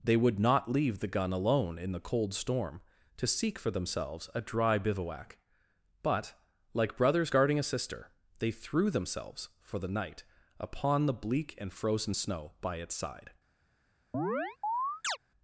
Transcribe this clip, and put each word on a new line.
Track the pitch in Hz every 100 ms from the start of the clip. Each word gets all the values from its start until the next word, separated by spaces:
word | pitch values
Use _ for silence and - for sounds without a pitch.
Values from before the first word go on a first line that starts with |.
They | 117 113
would | 120 101
not | 113 135 -
leave | 135 147 98
the | 101
gun | 104 95
alone | 92 101 143 90 85
in | 95
the | 87
cold | - 120 104
storm, | 98 - 127 85 76 - _ _ -
to | 127
seek | - 220 202
for | 117
themselves | 92 90 - 73 82 -
a | 120
dry | 110 113 113 107
bivouac; | 104 95 85 78 - - _ _ _ _ _ _
but, | 156 107 - - _ _ _
like | 123 113
brothers | - 127 170 160
guarding | 135 143 147
a |
sister, | 139 123 - 60 - _ _ -
they | 113
threw | 107 - 151 208
themselves, | 139 87 - 52 - - _
for | - 104
the | 90
night, | 104 87 - - _ _ -
upon | - - 139 143 147
the |
bleak | 117 107 135 156 -
and | 101
frozen | - 110 107 -
snow | 95 - 87 76 -
by | 92 85
its | 85 -
side. | 73 60 - _ _ _ _ _ _ _ _ 277 359 523 370 - 831 932 1077 1077 - 698 _ _